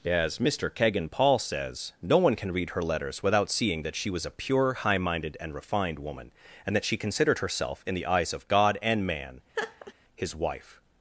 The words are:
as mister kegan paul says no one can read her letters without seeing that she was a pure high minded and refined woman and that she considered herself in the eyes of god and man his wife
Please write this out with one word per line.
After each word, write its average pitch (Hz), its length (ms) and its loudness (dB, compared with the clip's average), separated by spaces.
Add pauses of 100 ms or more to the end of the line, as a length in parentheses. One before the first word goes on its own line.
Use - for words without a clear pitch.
as 82 340 2
mister 123 320 0
kegan 98 380 2
paul 135 280 4
says 65 640 -6
no 107 160 4
one 165 180 4
can - 160 -6
read 87 200 -4
her 92 100 -2
letters 78 400 -2
without 98 300 2
seeing 85 320 0
that 78 120 -6
she - 140 -4
was 85 160 -2
a - 60 -6
pure 131 420 0
high 104 240 2
minded 85 420 -2
and 80 140 -8
refined 82 460 -2
woman 69 320 -10 (340)
and 98 100 -2
that 104 100 0
she 110 120 0
considered 139 400 2
herself - 480 -4
in 95 80 -2
the 85 140 -2
eyes 87 260 2
of 73 140 -10
god 101 340 4
and 110 240 0
man 67 360 -4 (720)
his - 200 -6
wife 78 460 -6 (200)